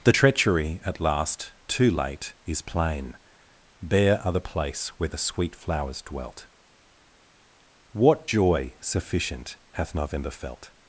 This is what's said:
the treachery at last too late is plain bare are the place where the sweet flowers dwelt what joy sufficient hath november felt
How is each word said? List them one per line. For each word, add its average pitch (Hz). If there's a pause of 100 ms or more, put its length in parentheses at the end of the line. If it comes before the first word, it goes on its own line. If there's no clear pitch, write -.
the 117
treachery 87
at 90
last 78 (160)
too 123
late 71 (120)
is 82
plain 76 (640)
bare 98
are 92
the 87
place -
where 80
the 76
sweet -
flowers 71
dwelt - (1500)
what 135
joy 87
sufficient - (160)
hath -
november 73
felt - (160)